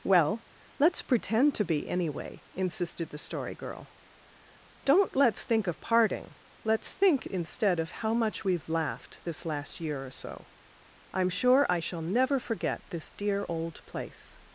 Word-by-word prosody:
"Well, 185 +4 +4 0.4
let's 320 +5 +4
pretend 245 +4 +3
to 210 - +1
be, 160 -3 0
anyway," 170 -5 -3
insisted 175 -3 -2
the 150 - -8
Story - - -4
Girl. - - -9 0.9
"Don't 355 +8 +5
let's 265 -4 +4
think 220 -4 +1
of 175 - -2
parting. 230 -1 +2 0.3
Let's 220 0 0
think 360 -9 +4
instead 180 +1 0
of 165 0 -2
how 220 0 -1
much 225 -2 0
we've 180 -5 0
laughed 160 -1 -3
this 170 0 -5
last 150 0 -4
year 150 -4 -3
or 130 - -8
so. - - -8 0.6
I'm 185 -1 +2
sure 250 +9 +5
I 180 -1 +2
shall 165 0 -4
never 255 - +2
forget 225 -2 -2
this 170 -3 -6
dear 200 0 -1
old 165 -1 -4
place. - - -8
190 Hz, 155 wpm, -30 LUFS, 165-230 Hz, 0.9 s, Don't